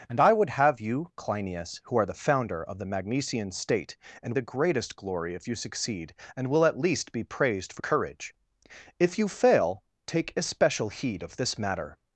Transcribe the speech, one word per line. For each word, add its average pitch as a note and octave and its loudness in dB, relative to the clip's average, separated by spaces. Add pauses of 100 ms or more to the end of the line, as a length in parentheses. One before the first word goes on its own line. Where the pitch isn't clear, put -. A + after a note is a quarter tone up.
And A#2+ -2
I F3+ 10
would G#3+ 4
have C#3 4
you, B2 -2
Cleinias, F#2+ -6
who B2 0
are G#2+ 6
the F2 -8
founder A2 0
of F#2+ -10
the G2+ -6
Magnesian G2+ -4
state, - -2 (260)
and A#2+ -6
the C3 0
greatest C3 -2
glory F2 -4
if F2 -10
you A#2+ -2
succeed, - -6 (220)
and B2+ -4
will D#3+ 6
at D3+ 2
least D3 0
be A2+ -4
praised G#2 -2
for - -10
courage, - -4 (640)
if F3 4
you G#3+ 0
fail, A2 4 (240)
take E3 -2
especial D#3+ 0
heed G2 -6
of - -12
this B2+ -4
matter. F2 -4 (180)